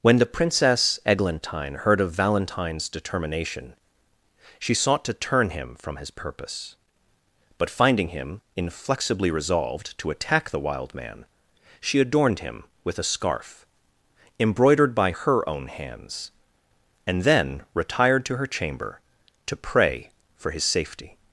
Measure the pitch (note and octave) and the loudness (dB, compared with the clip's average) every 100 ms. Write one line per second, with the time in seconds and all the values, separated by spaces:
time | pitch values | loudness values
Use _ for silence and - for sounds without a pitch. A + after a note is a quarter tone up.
0 | A#2 A#2+ A#2+ - E3+ - C3+ B2 - - | 6 6 4 2 0 4 4 4 0 0
1 | - G2+ F#2+ D#2+ - D#2 C#2+ C#2 G#2+ G2+ | 2 2 2 -2 -6 -8 -8 -2 2 4
2 | F#2 E2+ G2 G#2 F#2 - F2 D#2+ - D#2+ | 4 2 2 2 0 -4 -6 -6 -8 -8
3 | - F#2 D#2 D#2+ D#2+ - B1+ - _ _ | -6 -4 -4 -4 -6 -8 -14 -20 _ _
4 | _ _ _ _ - _ - A#2 C3+ C#3+ | _ _ _ _ -20 _ -2 0 2 0
5 | - A2 - C3 G#2 D#2 B1+ B1 - C#2+ | -2 -6 0 2 2 -2 -10 -12 -10 -10
6 | - - D2+ - C2+ - - - _ _ | -12 -10 -10 -10 -12 -12 -14 -20 _ _
7 | _ _ _ _ _ _ F2 - B2 A#2 | _ _ _ _ _ _ -4 4 4 4
8 | E2+ E2 C2+ F#2+ _ - E2+ - - C3+ | 0 -6 -8 -12 _ 0 0 0 -2 -2
9 | - G2+ F#2 D#2+ D2+ E2+ B1+ B1 - - | 0 2 2 2 2 2 2 -6 -10 -8
10 | D#2 D2 - D#3 - D2 D2 C#2 C2 - | -6 -6 0 0 0 -4 -4 -6 -8 -10
11 | A#1 G#1+ - _ _ _ _ _ - C#3 | -12 -14 -20 _ _ _ _ _ 0 2
12 | B2+ D3+ C3+ F#2+ B1+ A1 - _ - F2+ | 4 4 4 2 -6 -12 -18 _ -6 -4
13 | E2 - F#2+ B1 - - _ _ _ _ | -4 -2 -2 -2 -6 -20 _ _ _ _
14 | _ _ _ - A2 G2+ C3 D3 C#3+ A2 | _ _ _ -2 0 4 6 6 4 2
15 | F#2+ F2 - B2 - D2 C2 - C2+ A#1 | 0 0 0 2 0 -6 -8 -12 -12 -12
16 | - - - _ _ _ _ _ _ _ | -14 -14 -14 _ _ _ _ _ _ _
17 | - F#2 G#2 D3+ C#2 C#2 - E2+ - - | -2 2 4 4 2 -6 -6 -6 -4 2
18 | B2 C3 B2+ B2+ C3+ - D#2+ C2+ G#1 - | 4 4 0 -6 -6 -4 -6 -6 -10 -12
19 | _ _ _ _ - - - B2+ E2+ B1 | _ _ _ _ -10 -8 0 4 4 0
20 | - _ _ _ - D#2 - F2+ D#2+ - | -14 _ _ _ -8 -4 -2 -2 -2 -10
21 | - - _ | -20 -20 _